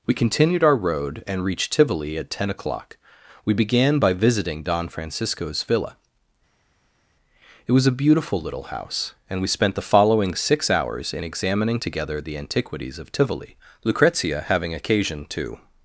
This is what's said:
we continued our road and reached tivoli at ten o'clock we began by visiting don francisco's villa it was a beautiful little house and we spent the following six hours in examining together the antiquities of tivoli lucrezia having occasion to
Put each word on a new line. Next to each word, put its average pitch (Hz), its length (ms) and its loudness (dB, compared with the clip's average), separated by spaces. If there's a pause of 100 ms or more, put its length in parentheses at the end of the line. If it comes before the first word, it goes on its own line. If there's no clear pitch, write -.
we 123 60 0
continued 160 500 2
our 147 120 4
road 82 520 -2
and 95 160 -4
reached 92 280 -2
tivoli 80 460 2
at 76 140 -8
ten 101 180 -4
o'clock - 480 -8 (480)
we 110 80 2
began 123 460 2
by 98 140 4
visiting 90 500 0
don 85 260 -2
francisco's 80 720 -6
villa - 340 -2 (1700)
it 127 60 2
was 131 140 6
a 127 160 2
beautiful 151 380 4
little 76 240 -8
house - 500 -8 (160)
and 95 100 -2
we 95 60 0
spent 98 280 0
the 92 60 -2
following 104 540 4
six - 340 0
hours 65 440 -2
in 76 120 -6
examining 101 560 -2
together 76 440 -4
the 73 160 -8
antiquities 71 600 -6
of 76 120 -14
tivoli - 460 -2 (260)
lucrezia 87 600 2
having 85 300 0
occasion 82 500 -2
to 60 340 -8 (260)